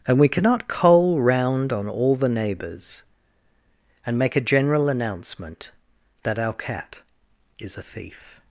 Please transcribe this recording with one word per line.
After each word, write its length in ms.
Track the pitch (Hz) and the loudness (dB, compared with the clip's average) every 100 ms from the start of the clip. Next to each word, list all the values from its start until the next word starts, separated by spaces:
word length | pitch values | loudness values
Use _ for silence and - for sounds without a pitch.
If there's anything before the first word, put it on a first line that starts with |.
| - | 2
And 120 | 127 | 4
we 80 | 147 | 4
cannot 400 | - 208 247 - | 4 2 0 -4
coal 540 | - 175 175 180 165 | 2 6 6 6 2
round 500 | 123 127 127 131 135 | 2 2 2 0 0
on 160 | 110 104 | -2 -4
all 280 | 110 127 | 0 2
the 140 | 131 131 | 2 2
neighbours 720 | 113 107 95 87 87 - - _ _ _ _ _ _ _ _ _ _ | 0 -2 -4 -8 -12 -14 -16 _ _ _ _ _ _ _ _ _ _
and 120 | - 120 | -6 -2
make 180 | 131 | 0
a 60 | 143 | 0
general 480 | 117 139 139 147 143 | 2 2 2 0 0
announcement 840 | 127 117 92 - - 80 82 - _ _ _ _ _ | -2 -4 -6 -12 -14 -14 -14 -20 _ _ _ _ _
that 160 | 113 107 | -6 -4
our 140 | 113 | -4
cat 480 | 110 - 95 - - _ _ _ _ _ - | -6 -10 -10 -12 -20 _ _ _ _ _ -18
is 180 | 98 - | -14 -14
a 60 | |
thief. 560 | - 107 95 - - - _ | -14 -14 -16 -18 -20 -20 _